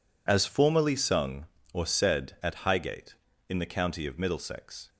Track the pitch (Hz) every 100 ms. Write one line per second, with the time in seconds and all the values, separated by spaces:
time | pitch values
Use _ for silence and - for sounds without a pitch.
0 | _ _ - 101 - - 147 160 151 135
1 | - 87 67 69 76 _ _ 90 82 -
2 | 98 73 67 - 87 - 95 95 69 50
3 | - - _ _ _ 92 85 - 90 82
4 | 73 65 92 78 - - - - -